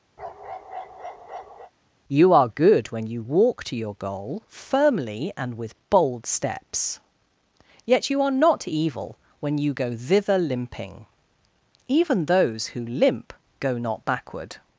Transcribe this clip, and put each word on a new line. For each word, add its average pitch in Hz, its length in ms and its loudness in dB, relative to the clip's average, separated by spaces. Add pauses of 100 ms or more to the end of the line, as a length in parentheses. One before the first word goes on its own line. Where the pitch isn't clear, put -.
(2000)
You 170 240 6
are 139 140 6
good 151 460 2
when 110 160 -6
you 117 120 -6
walk 165 440 2
to - 100 -8
your 110 200 -6
goal 101 540 -8
firmly 180 880 0
and 123 200 -6
with 113 180 -8 (140)
bold 135 360 4
steps. - 760 -6 (840)
Yet 233 240 2
you 277 120 0
are 277 100 2
not 262 360 2
evil 127 500 -4 (240)
when 147 160 -2
you 147 160 0
go 123 240 -2
thither 190 420 2
limping. 123 680 -4 (840)
Even 269 360 2
those 143 420 2
who 120 180 -6
limp 131 480 0 (260)
go 127 200 -2
not 117 260 -4
backward. 113 520 -6 (220)